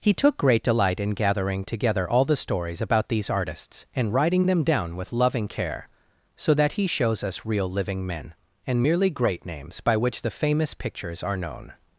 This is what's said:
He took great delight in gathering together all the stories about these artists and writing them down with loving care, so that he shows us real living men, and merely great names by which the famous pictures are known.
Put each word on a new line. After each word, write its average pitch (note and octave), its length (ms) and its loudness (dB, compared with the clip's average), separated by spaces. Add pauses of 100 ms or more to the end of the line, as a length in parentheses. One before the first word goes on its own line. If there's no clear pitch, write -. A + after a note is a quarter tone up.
He G#3 140 4
took C#4+ 200 4
great B2 280 4
delight G#2 360 2
in G#2 120 0
gathering G2 520 0
together G2+ 460 0
all B2+ 160 4
the D3 100 2
stories F2 460 -4
about A2 280 2
these A2 200 0
artists - 560 -4 (100)
and A#2 160 -2
writing E3+ 360 2
them F3+ 160 2
down G2 320 0
with - 180 -6
loving A#2+ 340 2
care, - 420 -6 (460)
so - 200 2
that D3 160 2
he G3 160 -2
shows A2+ 360 0
us F#2+ 220 -6
real G#2 240 0
living F#2+ 380 -2
men, E2+ 260 -6 (320)
and A#2+ 180 0
merely E3+ 280 2
great A#2+ 360 -2
names D2+ 360 -8
by A2+ 160 2
which A#2+ 240 0
the A#2 80 -2
famous D3+ 440 0
pictures - 480 -8
are G2 140 -2
known. C2 380 -8 (240)